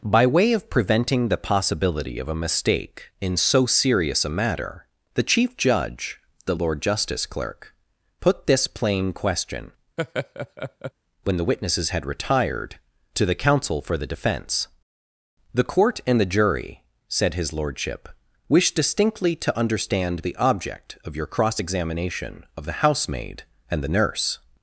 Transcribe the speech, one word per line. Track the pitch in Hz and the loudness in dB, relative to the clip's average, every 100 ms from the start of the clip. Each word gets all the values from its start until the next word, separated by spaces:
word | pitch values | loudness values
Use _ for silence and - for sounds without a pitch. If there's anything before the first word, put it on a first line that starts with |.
By | 107 110 | 4 4
way | 123 151 226 | 6 4 4
of | 226 - | 2 0
preventing | 135 98 110 120 127 117 | 0 2 2 2 0 2
the | 90 | -2
possibility | - 98 - 78 92 76 65 60 | 0 0 0 0 0 0 -4 -6
of | 71 | -4
a | |
mistake | 80 80 - - 80 50 - - _ | -4 -2 0 0 0 -2 -16 -20 _
in | 92 92 | -2 0
so | - 131 127 | 2 2 4
serious | - 135 110 78 - | 2 4 2 2 0
a | 78 | -2
matter, | 82 113 73 - - _ _ _ | -2 -2 -2 -6 -10 _ _ _
the | - | -4
Chief | 123 - 247 | 0 2 2
Judge | - 131 107 58 60 - - _ _ - | 0 2 2 0 -6 -12 -12 _ _ -4
(the | |
Lord | 82 82 78 | 0 0 0
Justice | 101 104 - 65 | -2 -2 -2 -4
Clerk) | - - 57 - - _ _ _ _ _ | -6 -6 -8 -10 -20 _ _ _ _ _
put | 175 202 - | 2 2 2
this | 135 | 2
plain | - - 110 98 95 | 2 0 0 2 0
question, | 90 101 87 - 62 53 _ _ - 160 - - - 123 - - _ - _ _ _ | 0 -2 -2 -4 -10 -12 _ _ -8 -6 -6 -8 -10 -12 -10 -14 _ -14 _ _ _
when | - 87 | -2 0
the | |
witnesses | 85 - 92 - 82 | 0 0 -2 -2 -2
had | 87 69 | -4 -4
retired, | 71 - 135 95 60 53 - _ _ _ | -8 0 2 2 -4 -8 -14 _ _ _
to | - 95 | 0 0
the | |
Counsel | 87 143 143 - 76 | 2 4 2 2 -4
for | - 80 | -2 -4
the | 67 | -2
defense: | 80 117 76 - - - _ _ _ _ _ _ _ _ | -2 -2 -2 -4 -6 -6 _ _ _ _ _ _ _ _
"The | 120 | -2
Court | 123 - 220 - - | 2 4 2 2 2
and | 120 | 2
the | |
jury," | 95 101 104 67 50 - _ _ _ | 4 4 2 2 -6 -14 _ _ _
said | - 95 | -2 0
his | 87 80 | 0 -4
lordship, | 78 76 65 - 57 - - _ _ _ | -4 -4 -4 -8 -8 -14 -20 _ _ _
"wish | - - | 2 4
distinctly | - 143 - 214 214 175 165 | 0 0 2 0 2 -2 0
to | - 113 | -2 0
understand | 117 107 - 98 90 85 | 0 0 0 0 0 -2
the | 90 85 | -4 0
object | 127 101 - 50 - - | 0 0 -4 -10 -16 -14
of | - | -10
your | 73 76 | -8 -4
cross | - 110 113 | 0 0 0
examination | 85 92 82 82 90 - 53 - - - | -2 -2 0 -2 -4 -4 -10 -12 -16 -10
of | 76 | -10
the | - 151 | 0 0
housemaid | 147 - 65 53 50 - _ _ | 2 -4 -6 -8 -14 -18 _ _
and | 80 | -2
the | 71 92 | 2 2
nurse. | 107 - - - _ _ | 2 0 -6 -6 _ _